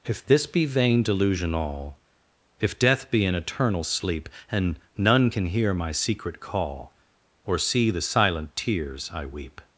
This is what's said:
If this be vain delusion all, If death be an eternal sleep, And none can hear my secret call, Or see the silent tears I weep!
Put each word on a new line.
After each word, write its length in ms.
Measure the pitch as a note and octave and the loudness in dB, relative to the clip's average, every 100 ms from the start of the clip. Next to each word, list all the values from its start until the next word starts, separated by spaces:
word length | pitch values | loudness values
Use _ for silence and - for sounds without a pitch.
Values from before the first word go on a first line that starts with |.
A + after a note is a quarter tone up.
If 220 | - G#2+ | -4 -6
this 220 | - D3 D3+ | 4 4 4
be 180 | F3 | 0
vain 380 | D3+ C3+ B2 A#2+ | 0 2 4 4
delusion 500 | A2 G2 G2 F#2 E2+ | 4 2 2 2 0
all, 460 | E2 D2+ C#2+ C#2+ - _ _ _ _ _ _ | -2 -2 -6 -10 -14 _ _ _ _ _ _
If 200 | G#2 - | -4 2
death 320 | B2 C3 - | 2 2 0
be 120 | A2+ | 0
an 100 | F#2+ | 2
eternal 480 | F2+ E2 - B2+ F#2 | 0 -4 -2 0 0
sleep, 460 | D#2+ - F#2+ D#2+ - - - | -4 -4 -4 -4 -8 -18 -6
And 280 | G#2 F#2 D#2 _ - | -2 -2 -2 _ 0
none 320 | G2+ B2+ B2 | 4 4 4
can 200 | A2 F2+ | 0 -2
hear 260 | G#2+ G#2+ | 0 0
my 180 | F#2 E2 | 0 -2
secret 480 | D#2+ - G#2 G#2+ - | -4 -2 -4 -6 -10
call, 560 | - G2+ D#2 C2+ - _ _ _ _ _ | -6 -4 -4 -6 -14 _ _ _ _ _
Or 160 | - E2+ | -2 -2
see 320 | - B2 A2+ | 2 2 2
the 100 | F2+ | 0
silent 540 | - A#2+ G2+ E2 D#2 | 0 4 4 2 -6
tears 560 | - - G2 C#2+ C2+ - | -6 -2 -2 -4 -8 -10
I 120 | E2 | -8
weep! 360 | C#2 C#2+ C2+ - - | -8 -10 -14 -18 -20